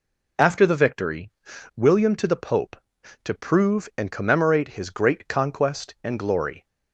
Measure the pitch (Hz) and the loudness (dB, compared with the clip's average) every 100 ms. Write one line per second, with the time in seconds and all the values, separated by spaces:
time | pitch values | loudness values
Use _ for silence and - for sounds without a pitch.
0 | _ _ _ - 160 175 190 156 147 - | _ _ _ 2 2 4 2 4 0 0
1 | 87 80 98 _ - - - - 120 196 | -6 -6 -12 _ -20 -20 -18 2 2 4
2 | 214 208 180 170 - 113 - - _ _ | 2 0 -2 -4 -2 -2 -2 -14 _ _
3 | - - - 104 - 175 202 208 - - | -20 -14 -10 -8 0 2 2 -2 -6 -8
4 | 101 - 104 151 160 156 127 - 95 - | -8 -4 0 2 2 0 -2 -10 -12 0
5 | 110 175 - 139 139 - 139 143 - - | 0 0 -4 -2 -2 0 -2 -2 -14 -10
6 | 120 117 101 92 73 76 _ _ _ | -8 -6 -2 -2 -2 -8 _ _ _